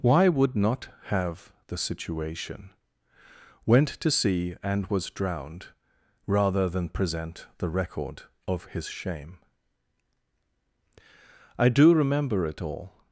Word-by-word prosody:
Why, 145 +10 +7
would 135 -6 +2
not 110 +5 0 0.2
have 90 -4 -3
the - - -7
situation; 80 +4 -5 0.9
went 125 +6 +7
to 160 - -2
sea 90 - +2
and 100 -1 -2
was 95 -3 -2
drowned, 85 -4 -6 0.6
rather 100 -2 +2
than 90 -1 -3
present 85 -3 -4
the 90 - -2
record 90 +1 -5 0.2
of 90 -2 -3
his - - -7
shame." 85 0 -8 2.2
"I 120 - +6
do 155 +6 +8
remember 140 - +1
it 75 +3 -7
all. 75 -4 -7
95 Hz, 115 wpm, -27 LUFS, 85-120 Hz, 2.2 s, do